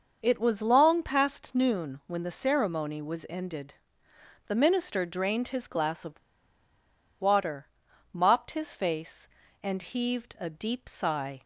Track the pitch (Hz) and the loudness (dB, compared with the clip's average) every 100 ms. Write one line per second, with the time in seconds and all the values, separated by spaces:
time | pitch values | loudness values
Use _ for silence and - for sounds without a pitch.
0 | _ _ 240 240 233 208 220 254 311 339 | _ _ 0 2 2 0 4 6 8 4
1 | - 277 277 - - 254 254 202 156 135 | 0 0 0 -2 -4 0 2 2 -2 -8
2 | - 175 175 - 262 294 202 160 151 151 | -6 -4 -4 -2 0 2 2 0 -4 -6
3 | 147 165 - 185 180 160 143 - _ _ | -6 -8 -6 -8 -6 -6 -10 -18 _ _
4 | _ - - - - 208 294 370 - 196 | _ -20 -20 -20 -4 2 4 4 0 -2
5 | 175 175 190 226 247 262 - 170 156 170 | -2 -2 -2 -2 -2 -6 -4 -2 0 -2
6 | 160 - _ _ _ _ _ _ _ _ | -10 -14 _ _ _ _ _ _ _ _
7 | _ _ 196 202 175 143 - _ _ _ | _ _ 2 2 2 -8 -12 _ _ _
8 | _ 170 185 240 - 311 311 - 180 160 | _ 2 4 4 2 -8 -8 -4 -2 -2
9 | 160 - - _ _ _ 196 190 - 247 | -6 -16 -20 _ _ _ -6 -4 -4 -2
10 | 240 247 - - 170 160 214 247 - - | -2 -2 -6 -10 -10 -6 -4 -4 -8 -4
11 | 175 151 135 131 | -2 -2 -6 -8